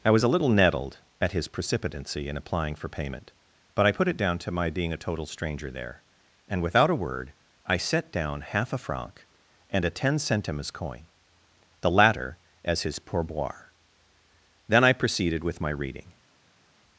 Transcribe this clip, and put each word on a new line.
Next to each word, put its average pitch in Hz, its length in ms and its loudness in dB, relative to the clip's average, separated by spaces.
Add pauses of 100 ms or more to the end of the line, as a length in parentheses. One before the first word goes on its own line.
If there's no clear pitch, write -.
I 110 80 6
was 110 120 6
a 123 40 4
little 156 220 2
nettled 82 480 4 (220)
at 90 140 0
his 82 140 -2
precipitancy 73 800 -6
in 73 80 -6
applying 76 380 -4
for 76 160 -10
payment, 69 440 -8 (420)
but 101 100 4
I 104 60 6
put 175 160 0
it 87 100 -2
down 90 220 0
to - 120 -8
my 87 200 -2
being 85 200 -2
a 80 60 -4
total 80 300 -6
stranger 73 420 -8
there; 62 320 -12 (460)
and 92 160 -2
without 117 260 4
a 175 60 0
word 67 380 -6 (340)
I 92 100 0
set - 340 -4
down 76 300 -4
half 104 320 -4
a 131 60 -6
franc - 480 -10 (420)
and 92 160 0
a 87 60 0
ten 139 260 -2
centimes 98 540 -2
coin, 73 340 -10 (760)
the 87 100 4
latter 90 480 4 (260)
as 85 160 0
his 78 160 -6
pourboire. 80 760 -6 (920)
Then 113 160 6
I 127 80 8
proceeded 85 520 0
with 82 180 -2
my 78 80 0
reading. 71 440 -8 (840)